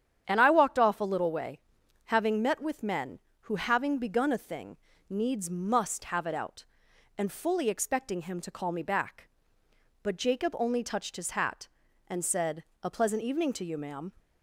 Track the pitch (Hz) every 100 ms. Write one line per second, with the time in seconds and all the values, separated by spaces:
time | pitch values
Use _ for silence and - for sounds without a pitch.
0 | _ _ - 202 262 330 269 - 226 -
1 | 202 190 175 160 127 147 _ _ _ _
2 | - 226 214 214 233 311 302 - 208 170
3 | 131 - _ _ - 196 - 240 285 277
4 | 226 220 277 240 - 151 104 95 _ _
5 | _ 196 240 247 175 175 190 240 190 -
6 | - 175 165 151 110 - - _ _ -
7 | _ - 202 - 330 359 247 190 - 262
8 | - 180 165 175 170 - 180 170 156 196
9 | 139 - - _ _ _ _ _ _ _
10 | 208 180 247 254 339 - 240 240 226 202
11 | - - 170 208 156 - - _ _ _
12 | _ 180 170 185 165 156 - _ 180 -
13 | 220 214 226 285 311 - 175 156 147 139
14 | 175 - _ _